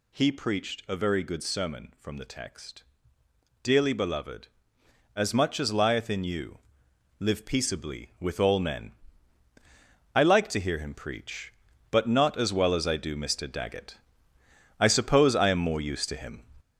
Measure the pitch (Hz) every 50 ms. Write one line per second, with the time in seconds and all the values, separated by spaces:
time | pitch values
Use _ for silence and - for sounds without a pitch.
0 | _ _ _ - 143 285 - 277 - 120 104 92 - - - - _ - 98 87
1 | 107 101 101 98 87 78 87 78 - - - 101 92 85 73 62 - - _ _
2 | _ 80 73 69 64 - - 69 58 - _ - - - - - _ _ _ _
3 | _ _ _ _ _ _ _ _ _ _ _ _ _ 123 131 139 143 139 127 104
4 | 101 87 78 73 71 71 60 55 - _ _ _ _ _ _ _ _ _ _ _
5 | _ _ _ 104 104 101 113 123 147 151 - - 147 110 107 104 104 113 117 117
6 | 113 - 104 95 92 90 87 82 69 52 - - _ _ _ _ _ _ _ _
7 | _ _ _ _ 98 107 104 - - - - 131 - - 98 80 71 76 67 58
8 | 55 _ _ _ 87 90 82 - 98 98 98 95 90 80 69 60 57 57 - _
9 | - - _ _ _ _ _ _ _ _ _ - _ _ - _ _ _ _ _
10 | _ _ _ 127 147 165 190 214 208 - - 101 87 92 82 76 76 73 71 -
11 | - 76 65 55 - - - - - - _ _ _ _ _ _ _ _ - 113
12 | 110 117 117 131 147 147 - 135 120 101 98 92 92 90 90 85 80 85 80 76
13 | 73 80 73 73 73 71 - - 76 69 - 71 64 57 - - - - - _
14 | _ _ _ _ _ _ _ _ _ _ _ _ _ _ _ _ 107 - - -
15 | 117 - 143 139 151 139 113 82 98 98 95 87 87 82 78 78 76 73 69 -
16 | - - 67 - 65 62 - - - _ - - _ _ _